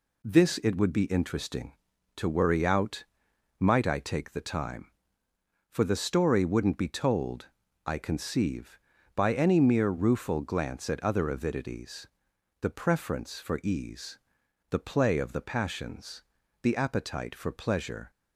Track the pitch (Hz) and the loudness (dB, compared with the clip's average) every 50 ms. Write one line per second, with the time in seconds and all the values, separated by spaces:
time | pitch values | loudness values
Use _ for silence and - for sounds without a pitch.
0 | _ _ _ _ - 113 95 165 180 170 - - - 113 95 87 104 92 78 104 | _ _ _ _ -12 6 6 8 8 8 2 0 0 0 2 4 2 2 4 0
1 | 98 - 92 90 85 - - 76 - - - 64 - - - _ _ _ _ _ | 0 2 2 2 2 0 -2 -6 -6 -4 -6 -8 -8 -8 -14 _ _ _ _ _
2 | _ _ _ - - 87 78 85 90 85 85 82 82 87 95 98 98 113 - - | _ _ _ -4 -2 0 2 4 4 4 4 4 4 4 4 2 2 -2 -6 -14
3 | - _ _ _ _ _ _ _ _ _ _ _ 92 98 117 127 117 92 73 69 | -16 _ _ _ _ _ _ _ _ _ _ _ 4 4 4 4 2 0 -2 -2
4 | - - - 78 73 - _ - - - - 82 69 60 60 52 50 _ _ _ | -4 -4 -4 -4 -6 -6 _ -8 -8 -4 -4 -4 -4 -4 -8 -12 -14 _ _ _
5 | _ _ _ _ _ _ _ _ _ _ _ _ _ _ _ - 110 85 101 - | _ _ _ _ _ _ _ _ _ _ _ _ _ _ _ -2 0 0 0 -2
6 | - - - 175 180 165 127 101 92 82 95 113 101 101 82 - 92 82 - - | -2 -2 0 2 4 4 4 4 2 2 2 2 2 2 0 0 -4 -4 -4 -2
7 | - 135 117 85 65 62 64 62 - _ _ _ _ _ _ _ _ - 78 76 | 0 0 0 0 -2 -4 -8 -10 -14 _ _ _ _ _ _ _ _ -6 -6 -6
8 | - - 82 73 - - - 135 104 76 64 60 60 - - _ _ _ _ _ | -4 -4 -4 -4 -4 -2 0 0 0 0 -2 -6 -12 -16 -20 _ _ _ _ _
9 | _ _ _ - 98 110 113 - 151 185 185 170 143 123 120 113 110 104 92 82 | _ _ _ 0 0 2 2 2 2 4 6 6 6 6 6 6 4 2 2 2
10 | 95 113 123 117 - - 85 76 71 - 92 90 78 65 65 65 - - 80 - | 4 2 2 2 0 -2 -2 -2 -2 -2 -2 -2 -2 -2 -6 -8 -4 -4 -4 -2
11 | - 104 104 104 80 76 71 67 71 78 73 67 62 60 60 58 60 - - - | -2 -2 0 0 0 0 -2 -2 -4 -4 -4 -4 -8 -8 -10 -10 -12 -14 -16 -18
12 | - _ _ _ _ _ _ _ _ _ _ _ - 95 - - - 175 170 160 | -18 _ _ _ _ _ _ _ _ _ _ _ -6 -6 -6 -2 0 0 0 0
13 | - - 80 64 58 - - - - - 80 - - 101 95 71 62 53 57 - | -2 -6 -6 -6 -6 -10 -14 -14 -6 -4 -4 -2 0 -2 -2 -2 -4 -8 -12 -14
14 | - - - _ _ _ _ _ _ _ _ _ _ _ - - _ - - 143 | -16 -16 -18 _ _ _ _ _ _ _ _ _ _ _ -4 -4 _ -2 0 2
15 | 131 113 90 71 67 64 - - - - - 120 104 87 - - 65 60 - - | 2 4 2 2 0 -2 -6 -8 -8 -4 -4 -4 -4 -4 -6 -10 -10 -10 -12 -14
16 | - - - - _ _ _ _ _ _ _ _ - 120 - 120 135 131 - 120 | -14 -16 -18 -18 _ _ _ _ _ _ _ _ -2 0 0 0 -2 -2 -2 -4
17 | - - - 69 62 58 - - - 87 - - - 117 104 85 - - 58 55 | -4 -4 -8 -8 -8 -8 -12 -8 -8 -8 -8 -6 -2 -2 -2 -2 -2 -6 -10 -12
18 | 58 - _ _ _ _ _ | -12 -16 _ _ _ _ _